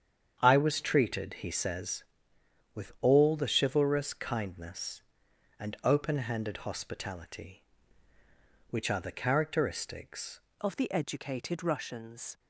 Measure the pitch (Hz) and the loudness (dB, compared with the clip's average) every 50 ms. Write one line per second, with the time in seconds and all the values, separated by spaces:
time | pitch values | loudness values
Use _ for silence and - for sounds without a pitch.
0 | _ _ _ _ _ _ _ _ - 123 135 143 147 156 - - - - - 147 | _ _ _ _ _ _ _ _ 8 8 8 8 6 4 0 -2 -4 4 4 4
1 | 120 95 - 95 95 90 - - - 87 - - - 98 87 90 95 - - - | 4 4 0 -6 -6 -8 -8 -8 -8 -6 -6 -4 -4 -4 -4 -4 -6 -8 -10 -10
2 | - _ _ _ _ _ _ _ _ _ _ _ _ _ _ 107 104 - - - | -12 _ _ _ _ _ _ _ _ _ _ _ _ _ _ -10 -10 -10 -8 2
3 | - 123 135 143 147 151 160 147 147 120 - - 143 131 - 151 143 143 143 143 | 4 8 8 8 8 6 4 0 -2 0 2 2 2 2 4 2 2 4 2 0
4 | 143 - - _ - - 123 113 104 95 87 90 82 85 92 - - - - - | -2 -4 -8 _ -6 -4 -2 -2 -2 -4 -8 -10 -12 -12 -10 -10 -10 -10 -10 -12
5 | _ _ _ _ _ _ _ _ _ _ _ _ 110 104 107 - - 127 143 147 | _ _ _ _ _ _ _ _ _ _ _ _ -8 -8 -8 -2 2 2 2 2
6 | - - 151 143 120 110 120 110 110 107 101 - - 107 92 - - - - - | 2 -2 -2 -2 -2 -2 -2 -2 -2 -4 -6 -6 -6 -6 -6 -6 -8 -8 -8 -8
7 | - 101 92 87 82 - - - 92 92 92 - _ _ _ _ _ _ _ - | -6 -8 -8 -8 -12 -12 -14 -14 -14 -14 -16 -20 _ _ _ _ _ _ _ -20
8 | - - - - - - - _ - _ _ _ _ - - 113 - - 107 92 | -20 -20 -20 -20 -20 -20 -20 _ -20 _ _ _ _ -4 -4 -4 -2 0 -2 -2
9 | 87 92 - - - 120 135 151 156 - - 160 143 95 82 - - - - 82 | -4 -8 -10 -4 0 2 2 2 2 0 0 0 0 0 -2 -6 -10 -10 -10 -14
10 | - _ - - - - - - _ _ _ _ - 202 - - 269 - - 175 | -14 _ -14 -12 -12 -12 -14 -16 _ _ _ _ -6 -4 -2 -2 -4 0 0 -2
11 | 147 - - 147 - 143 135 123 - - 175 165 170 170 151 127 - - 127 117 | -2 -2 -6 -8 -6 -6 -6 -6 -4 -6 -6 -2 0 -2 -2 -2 -4 -10 -10 -10
12 | 113 113 117 120 - - - _ _ | -10 -12 -14 -14 -14 -14 -16 _ _